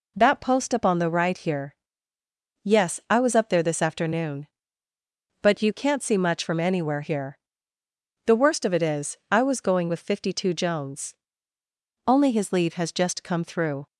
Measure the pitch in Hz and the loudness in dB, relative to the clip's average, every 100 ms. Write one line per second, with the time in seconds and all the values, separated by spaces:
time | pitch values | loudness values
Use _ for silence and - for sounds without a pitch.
0 | _ 196 240 - - 262 - 240 196 175 | _ 2 4 4 0 0 0 0 2 2
1 | 170 170 175 180 165 143 139 _ _ _ | 0 2 0 -2 -4 -4 -6 _ _ _
2 | _ _ _ _ _ _ 196 214 175 - | _ _ _ _ _ _ 2 2 2 -4
3 | _ 226 254 226 220 175 165 165 160 - | _ 2 4 2 2 0 0 0 -4 -2
4 | 165 165 160 139 147 _ _ _ _ _ | -4 -2 -4 -8 -12 _ _ _ _ _
5 | _ _ _ _ 208 202 214 - 277 277 | _ _ _ _ 0 2 -2 -2 -2 -2
6 | - 202 175 165 - 165 175 190 151 147 | 0 0 0 -2 -4 -2 0 -2 -2 -4
7 | 143 147 135 - _ _ _ _ _ _ | -4 -6 -6 -14 _ _ _ _ _ _
8 | _ _ - 226 285 330 214 175 160 147 | _ _ 0 4 4 0 -2 0 0 -2
9 | 139 - _ 208 269 262 - 185 170 170 | -6 -12 _ 2 2 0 0 0 0 -6
10 | - 202 190 - 190 165 175 165 139 135 | -4 -4 -4 -2 -2 -2 -2 -4 -6 -10
11 | - _ _ _ _ _ _ _ _ _ | -14 _ _ _ _ _ _ _ _ _
12 | - 269 277 220 196 185 170 180 165 - | 2 4 4 2 0 0 0 -2 -6 -2
13 | 180 - - 170 170 - 165 139 147 | -2 -4 -4 -4 -4 -4 -2 -4 -8